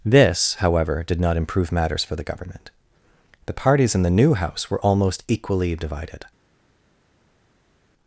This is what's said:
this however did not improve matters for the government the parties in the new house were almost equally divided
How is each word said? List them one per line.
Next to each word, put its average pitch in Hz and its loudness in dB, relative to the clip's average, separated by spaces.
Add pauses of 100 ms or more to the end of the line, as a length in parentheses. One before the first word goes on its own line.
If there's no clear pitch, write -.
this 107 4
however 82 0
did 85 -2
not 85 0
improve 82 -2
matters 82 -2
for - -6
the 82 -10
government - -12 (760)
the - -8
parties 135 2
in 98 2
the 87 2
new 120 4
house - -6
were 98 -4
almost 98 0
equally 92 -2
divided 78 -10 (1800)